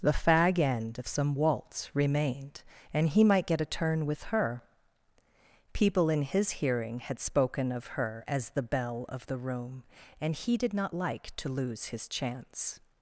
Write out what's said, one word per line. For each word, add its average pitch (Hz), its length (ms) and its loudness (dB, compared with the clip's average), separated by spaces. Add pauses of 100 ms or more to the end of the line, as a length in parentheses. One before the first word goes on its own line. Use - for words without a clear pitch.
The 151 100 4
fag 170 460 4
end 120 400 0
of 127 100 -10
some 143 280 0
waltz 143 580 -2
remained, 143 680 -2 (300)
and 156 160 2
he 190 140 6
might 196 220 6
get 156 160 0
a 156 40 0
turn 160 400 -2
with 147 200 -4
her. 165 380 -2 (1080)
People 190 360 4
in 151 140 2
his 196 280 0
hearing 120 480 -2
had 123 200 -8
spoken 131 520 0
of 123 160 -6
her 113 380 -4
as 131 240 -4
the 135 120 -2
belle 120 460 -2
of - 180 -8
the 131 100 -4
room, 127 480 -6 (360)
and 156 140 0
he 240 220 0
did 220 180 0
not 202 200 -2
like 175 440 -6
to - 120 -6
lose 131 380 -4
his - 220 -8
chance. - 720 -8 (220)